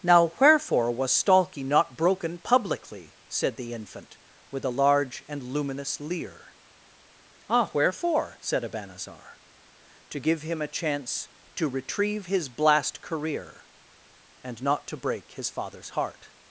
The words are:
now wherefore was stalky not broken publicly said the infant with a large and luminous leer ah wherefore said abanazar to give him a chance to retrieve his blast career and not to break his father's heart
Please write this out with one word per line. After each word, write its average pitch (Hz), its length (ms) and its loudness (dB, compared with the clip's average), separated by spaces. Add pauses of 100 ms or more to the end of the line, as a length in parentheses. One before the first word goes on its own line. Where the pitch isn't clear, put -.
now 175 360 6
wherefore 170 520 4
was 127 200 -2
stalky 185 520 4
not 143 320 2
broken 170 440 0
publicly 143 760 -2 (100)
said 135 280 -2
the 120 180 -8
infant 107 440 -12 (320)
with 135 160 -6
a 131 40 0
large 139 580 2
and 143 160 -8
luminous 139 560 -4
leer 147 560 -8 (920)
ah 226 260 2
wherefore 160 680 0
said 131 220 -2
abanazar 98 760 -12 (680)
to 147 100 -8
give 156 220 0
him 160 200 -6
a 151 60 -4
chance 143 600 -6 (260)
to 160 140 0
retrieve 202 560 -4
his 170 240 -2
blast 151 520 2
career 147 680 -6 (760)
and 120 200 -10
not 139 240 -2
to 151 100 -10
break 120 360 -6
his - 160 -8
father's 98 420 -10
heart - 400 -6 (200)